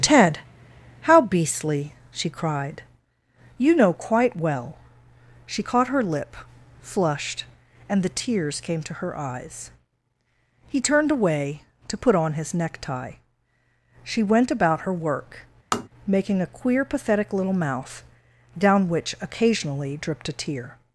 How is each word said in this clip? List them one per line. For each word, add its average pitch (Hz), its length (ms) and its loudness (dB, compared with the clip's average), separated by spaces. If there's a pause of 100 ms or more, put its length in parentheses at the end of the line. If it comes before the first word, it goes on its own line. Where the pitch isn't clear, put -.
"Ted, 214 380 6 (600)
how 320 200 8
beastly!" 156 720 -2 (160)
she - 180 -8
cried. 147 540 -6 (760)
"You 302 160 6
know 208 180 6
quite 240 420 0
well," 147 440 -4 (680)
She - 160 -6
caught 247 280 2
her 269 120 0
lip, 160 340 -4 (460)
flushed, - 640 -4 (420)
and 196 140 0
the 180 80 -2
tears 170 520 -4
came 165 200 -4
to 156 140 -12
her 180 200 -8
eyes. 135 540 -10 (960)
He 277 160 -4
turned 294 300 2
away, 151 540 0 (220)
to - 140 -8
put 233 140 4
on 160 180 0
his 151 180 -6
necktie. 147 680 -6 (840)
She - 200 -2
went 220 260 4
about 175 380 0
her 190 60 -2
work, 160 520 -6 (600)
making 196 340 0
a - 160 -6
queer 254 280 0
pathetic 208 480 -2
little 190 180 0
mouth, 143 500 -4 (560)
down 196 300 4
which 165 320 -2
occasionally 147 800 -2
dripped 156 320 -6
a 151 40 -8
tear. 135 440 -8 (180)